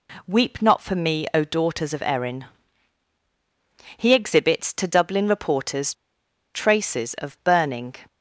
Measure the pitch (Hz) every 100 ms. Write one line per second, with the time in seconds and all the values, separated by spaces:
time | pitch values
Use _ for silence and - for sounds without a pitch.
0 | _ - - 208 247 - 220 - - 185
1 | 165 156 156 160 151 165 165 - 151 151
2 | - 131 123 131 131 _ _ _ _ _
3 | _ _ _ _ _ _ _ _ - -
4 | 226 254 208 160 160 160 - - 180 180
5 | 170 196 208 202 - 139 - 139 143 -
6 | _ _ _ _ _ - 214 214 - 127
7 | 117 - 143 - 175 175 151 123 123 -
8 | - _